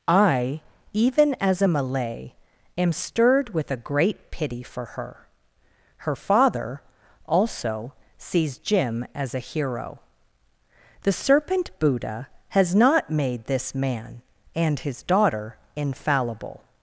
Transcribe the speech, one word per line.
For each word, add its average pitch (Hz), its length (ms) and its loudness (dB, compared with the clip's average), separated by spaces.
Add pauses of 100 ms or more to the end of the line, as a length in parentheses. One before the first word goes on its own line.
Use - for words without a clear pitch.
I, 156 540 2 (320)
even 262 460 2
as 190 220 2
a 196 60 4
Malay, 131 680 -2 (440)
am 180 160 2
stirred 240 600 0
with 156 180 -2
a 131 60 -2
great 147 540 -2
pity 123 320 -4
for 123 220 -8
her. - 420 -12 (680)
Her 147 180 -4
father, 143 680 2 (460)
also, 123 640 -2 (240)
sees 160 400 -2
Jim 123 480 0 (100)
as 139 200 -6
a 131 40 -2
hero. 127 600 -6 (1000)
The 196 100 2
serpent 302 680 0
Buddha 120 480 -2 (220)
has 185 260 2
not 262 360 4
made 127 360 -2
this - 280 -4
man 117 460 -4 (340)
and 156 240 0
his 135 240 -6
daughter 127 540 0 (180)
infallible. 135 880 -4 (180)